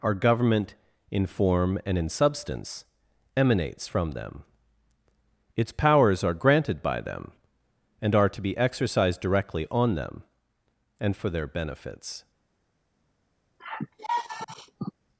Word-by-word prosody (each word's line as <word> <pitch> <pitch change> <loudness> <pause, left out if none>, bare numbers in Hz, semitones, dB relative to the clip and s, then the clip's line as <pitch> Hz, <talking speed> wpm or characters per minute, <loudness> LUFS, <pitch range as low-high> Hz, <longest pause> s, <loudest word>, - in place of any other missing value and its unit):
Our 110 -2 +1
government 110 -1 +3 0.4
"in 95 -1 0
form 95 0 +1
and 95 -2 -1
in 85 -3 -1
substance.. 145 - -2 0.5
emanates 120 - +2
from 80 -4 -2
them. 65 - -11 1.1
Its 115 0 -1
powers 140 - +5
are 85 - +2
granted 140 - +3
by - - -2
them, - - -10 0.7
and 105 0 +1
are 100 -1 +6
to 100 - -13
be 100 -1 -3
exercised 120 -8 +1
directly 95 -4 -1
on 120 -3 +2
them, 65 -4 -8 0.8
and 100 -2 -1
for 100 - -4
their - - -4
benefits." - - -9
100 Hz, 110 wpm, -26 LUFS, 90-120 Hz, 1.1 s, are